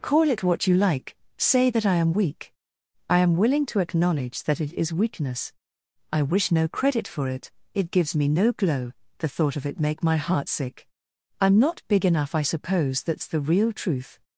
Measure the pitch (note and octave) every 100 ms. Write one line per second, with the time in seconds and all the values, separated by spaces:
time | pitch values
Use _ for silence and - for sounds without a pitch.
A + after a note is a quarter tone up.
0 | - D4+ D#4 A#3+ F3+ E3+ - F3+ G3 C#3
1 | - _ _ _ - B3+ B3+ A3+ G#3 F3
2 | E3 F3+ F3 - - _ _ _ _ _
3 | - F3+ F3 E3 A3+ D4 C#4+ G#3 F3 E3
4 | F3 D3+ B2+ - - D3 D3 - D#3 E3
5 | A3+ - C#3 B2+ - _ _ _ _ _
6 | _ D#3 C#3 F#3 - E3 D#3+ - C#4 B3
7 | G#3+ - C3+ C3 - - - G3 E3+ F#3
8 | D#3+ D3+ C#3+ D#3 A3 A#3 F3+ C#3 B2 -
9 | - _ D3+ - D3+ C#3 C#3+ - D3+ D3+
10 | E3 D#3+ D#3+ E3 - - C3 - _ _
11 | _ _ _ _ G3 G3+ C#4+ F4 _ G3+
12 | F3+ E3 C#3+ D#3+ D3 D#3 - F#3 C#3 C3
13 | - D#3 - D#3 C#3+ F3+ A3+ G#3+ - C3
14 | B2+ - _